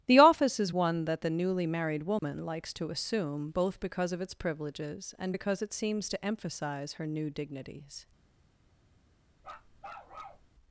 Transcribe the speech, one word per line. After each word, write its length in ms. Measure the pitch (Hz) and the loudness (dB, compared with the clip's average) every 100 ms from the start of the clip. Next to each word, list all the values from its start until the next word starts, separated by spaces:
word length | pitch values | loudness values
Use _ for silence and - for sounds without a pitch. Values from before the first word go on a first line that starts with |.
| - | 10
The 120 | 254 | 12
office 400 | 302 320 269 - | 12 10 0 2
is 140 | 196 | 0
one 320 | 180 170 165 | 2 2 2
that 180 | 160 160 | 0 -2
the 80 | 165 | 0
newly 360 | 165 180 185 170 | 0 0 0 0
married 380 | 165 160 151 | 0 -2 -2
woman 400 | 156 214 147 151 | -2 -2 -2 -6
likes 300 | 165 160 - | -6 -8 -8
to 160 | - 160 | -8 -6
assume 640 | 156 - 226 151 147 147 | -6 -4 -2 -2 -4 -4
both 280 | 170 196 - | 0 0 -2
because 320 | 185 - 180 | -6 -4 -4
of 80 | 175 | -4
its 140 | 185 | -6
privileges 800 | - 180 151 151 147 147 190 - - | -4 -4 -4 -6 -6 -8 -8 -12 -8
and 140 | 185 | -6
because 320 | 185 202 196 | -4 -2 -2
it 100 | 214 | -4
seems 360 | - 214 214 190 | -4 -2 -2 -4
to 140 | 190 | -4
emphasize 680 | 196 220 - - 147 143 147 | -4 -4 -6 -6 -6 -6 -8
her 120 | - 156 | -8 -6
new 240 | 156 151 | -4 -6
dignities. 760 | 147 147 139 - - 147 - - - _ _ - _ _ _ _ - _ _ _ _ - - - - - 1077 - 1077 1077 - - - - | -6 -8 -10 -12 -16 -16 -20 -20 -20 _ _ -20 _ _ _ _ -20 _ _ _ _ -18 -18 -20 -20 -16 -16 -16 -18 -16 -20 -20 -20 -20